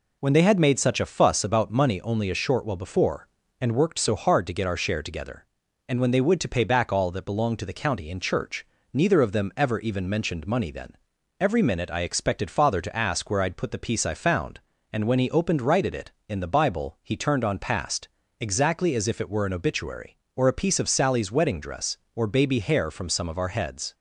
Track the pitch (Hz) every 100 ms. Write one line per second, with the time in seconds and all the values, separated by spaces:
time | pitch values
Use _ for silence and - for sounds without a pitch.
0 | _ _ 139 147 180 202 147 131 131 -
1 | 92 - 139 - 101 110 101 113 143 92
2 | 110 113 98 85 - 120 107 90 92 190
3 | 117 73 - _ _ _ 123 113 165 -
4 | - 107 - 160 90 90 92 85 - 80
5 | 73 78 67 - _ _ _ _ - 123
6 | 127 127 135 185 - 123 113 127 113 98
7 | 92 90 92 101 117 113 95 - 151 107
8 | 76 92 - - - - - _ _ 127
9 | 190 185 113 104 98 - 139 110 113 98
10 | 92 107 107 87 85 123 87 67 62 _
11 | _ _ _ _ 196 233 160 85 87 85
12 | 87 - - - 95 - 147 92 - 110
13 | 107 85 - 101 92 - 120 - - 110
14 | 87 78 170 139 64 - _ _ _ 107
15 | 107 127 127 156 175 160 120 185 113 73
16 | - _ - 101 87 139 147 82 69 _
17 | _ 117 - 143 110 95 - 107 64 -
18 | - _ _ _ 113 95 147 165 180 123
19 | 95 - 85 104 98 92 117 - 76 60
20 | 55 _ _ - 131 - 196 180 120 -
21 | 135 123 95 123 160 85 71 64 - -
22 | _ - 110 123 139 127 101 147 78 -
23 | 85 - 87 82 90 110 78 67 - _